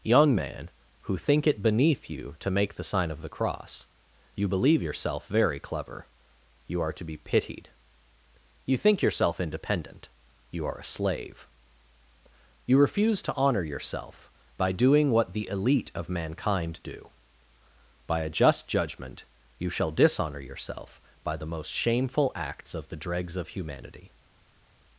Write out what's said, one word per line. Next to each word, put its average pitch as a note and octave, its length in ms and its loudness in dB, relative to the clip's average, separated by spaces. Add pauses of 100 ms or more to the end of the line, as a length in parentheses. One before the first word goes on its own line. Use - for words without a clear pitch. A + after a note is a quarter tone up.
Young C3 320 6
man, C#2+ 360 -2 (320)
who F#2+ 160 -2
think D3 280 2
it C#3 160 2
beneath A#2 480 2
you C#2 300 -8
to G2 100 -2
make G2 260 0
the - 100 -6
Sign F2 260 0
of D2 80 -8
the D#2 80 -10
Cross, - 600 -6 (460)
you G2+ 140 0
believe A2 340 4
yourself D2+ 460 -4
very F#2 320 2
clever; A1+ 480 -8 (580)
you F2 140 -2
are D#2+ 140 -2
to - 100 -10
be D#2+ 140 -8
pitied. - 500 -2 (960)
You B2+ 120 2
think G#3 240 4
yourself F#2 400 2
independent; D#2+ 640 -4 (440)
you D#2+ 140 -4
are C#2 120 -4
a - 80 -10
slave. - 640 -4 (1160)
You B2+ 120 6
refuse G3 460 4
to C#3 120 -4
honor C3 280 2
yourself - 680 -8 (240)
by F#2+ 160 0
doing C3+ 400 4
what A2 220 2
the G#2 160 -4
elite G#2 440 0
of E2+ 140 -6
mankind E2 760 -2
do; - 280 -12 (1000)
by E2 140 0
a D#2 80 -4
just B2+ 400 4
judgment, C#2+ 560 -4 (320)
you F2+ 100 -2
shall E2 240 -2
dishonor D#2 480 2
yourself - 640 -12 (220)
by D#2 120 -2
the D#2+ 160 -6
most D#2+ 220 -6
shameful B2+ 600 0
acts - 400 -8
of D#2+ 140 -8
the - 80 -8
dregs F2 400 -4
of F2 140 -4
humanity. C#2+ 640 -10 (840)